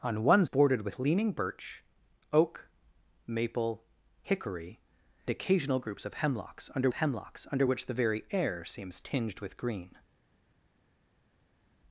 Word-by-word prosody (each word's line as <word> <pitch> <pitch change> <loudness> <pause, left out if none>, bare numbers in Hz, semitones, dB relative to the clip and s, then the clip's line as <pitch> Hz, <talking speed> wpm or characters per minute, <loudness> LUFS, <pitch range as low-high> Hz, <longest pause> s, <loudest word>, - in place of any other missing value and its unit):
On 110 -3 -1
one 190 - +8
bordered 135 -6 +5
with 100 -2 -6
leaning 175 - +2
birch, 95 - -6 0.5
oak, 160 +2 +3 0.6
maple, 115 -1 -2 0.4
hickory, 95 - -3 0.5
occasional 140 -9 +2
groups 110 -5 -7
of - - -6
hemlocks 135 -10 -3
under 130 0 +4
hemlocks 135 -10 -3
under 135 -1 +4
which 130 0 0
the 125 - -4
very 110 -3 +1
air 110 - 0
seems 95 -3 -5
tinged 115 -7 -3
with 100 -3 -9
green. 100 -7 -5
120 Hz, 120 wpm, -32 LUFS, 105-140 Hz, 0.6 s, one